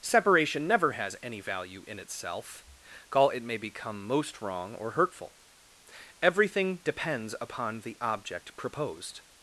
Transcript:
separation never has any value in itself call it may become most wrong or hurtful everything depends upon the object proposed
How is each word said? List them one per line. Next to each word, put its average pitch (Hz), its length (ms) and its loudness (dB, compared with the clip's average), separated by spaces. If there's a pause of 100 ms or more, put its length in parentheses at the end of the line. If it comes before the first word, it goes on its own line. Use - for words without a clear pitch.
separation 165 640 6
never 175 260 4
has 101 280 -4
any 117 180 -8
value 95 480 -6
in 104 120 -10
itself - 640 -8 (440)
call 139 200 8
it 123 140 -2
may 117 140 -4
become 104 500 -8
most 143 340 0
wrong 98 340 -4
or 113 160 -6
hurtful - 440 0 (880)
everything 190 540 4
depends 127 640 -2
upon 113 400 -4
the 110 180 -10
object 107 560 -4
proposed 120 680 -6 (220)